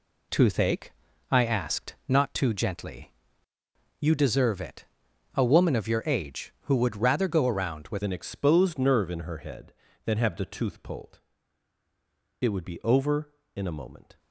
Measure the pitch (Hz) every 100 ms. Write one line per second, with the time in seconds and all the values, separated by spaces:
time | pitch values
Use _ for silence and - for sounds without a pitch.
0 | _ _ _ - 117 - 92 156 - _
1 | _ _ _ 131 117 107 80 - - -
2 | - 135 143 - 131 104 110 87 82 -
3 | - _ _ _ _ _ _ _ _ _
4 | 143 156 139 123 123 92 82 - - _
5 | _ _ _ - 123 156 185 123 101 113
6 | 156 123 73 - - _ - 131 123 104
7 | 123 147 185 160 127 98 90 78 76 101
8 | 101 90 - - 139 165 185 156 131 127
9 | 82 85 82 80 78 57 - _ _ _
10 | - 110 113 85 95 - 110 - - 76
11 | - _ _ _ _ _ _ _ _ _
12 | _ _ _ _ 117 98 87 85 113 135
13 | 139 147 151 _ _ - 98 78 64 -
14 | 50 - _